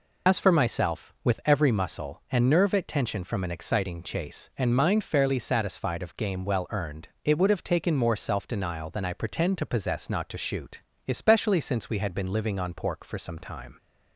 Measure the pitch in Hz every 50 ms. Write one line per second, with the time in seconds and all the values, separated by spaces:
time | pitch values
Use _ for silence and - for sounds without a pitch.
0 | _ _ _ _ _ 185 185 - - 190 170 156 127 113 - - 104 85 80 -
1 | - - _ _ _ 127 120 - _ 151 147 131 151 135 113 101 92 90 - -
2 | 78 71 71 - _ _ - 123 120 127 143 175 196 190 208 196 180 - - 147
3 | 127 - - 101 87 - 117 101 92 87 87 82 - - 131 107 98 95 85 85
4 | 82 - - 95 78 - - - - - _ - 131 120 120 127 143 175 208 220
5 | - - - 143 139 135 135 127 - - 131 117 104 98 - - - 95 85 85
6 | 90 82 - - 110 98 95 92 92 98 98 92 90 - - 101 85 76 73 78
7 | - - _ _ _ 151 151 151 185 196 208 180 _ - 175 170 - 175 160 135
8 | 120 117 113 - - - 104 101 - - 120 104 95 87 85 80 80 82 - 104
9 | 95 90 87 _ - - - - 170 185 196 - - - - 110 - 95 80 -
10 | - - 107 87 78 _ - 92 - - - 85 71 - - - _ _ _ _
11 | _ - 127 - - - 226 214 - 214 202 165 - - 127 113 - - 110 98
12 | 104 101 87 101 95 92 98 110 104 110 101 98 92 90 85 - - 95 78 _
13 | - - - 101 - - 85 76 - - 82 71 62 67 - - _ _ _ _
14 | _ _ _